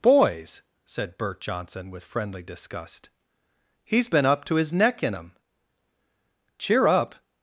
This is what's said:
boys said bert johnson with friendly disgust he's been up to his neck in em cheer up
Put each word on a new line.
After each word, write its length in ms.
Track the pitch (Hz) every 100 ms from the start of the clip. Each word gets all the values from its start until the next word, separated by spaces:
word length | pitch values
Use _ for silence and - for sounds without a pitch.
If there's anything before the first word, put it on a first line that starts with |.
boys 600 | 226 277 147 82 80 - _ _
said 340 | - - 98 -
bert 200 | 104 92
johnson 500 | - 90 87 95 92
with 120 | 90
friendly 380 | - 117 104 95
disgust 680 | 87 82 - 92 82 - - _ _ _ _ _ _ _
he's 240 | _ 220 240
been 180 | 151
up 200 | 131 143
to 100 | -
his 180 | 160 156
neck 300 | 170 226 240
in 100 | 127
em 240 | 95 85 _ _ _ _ _ _ _ _ _ _ _ _ _
cheer 320 | - 240 190
up 300 | 175 120 - _ _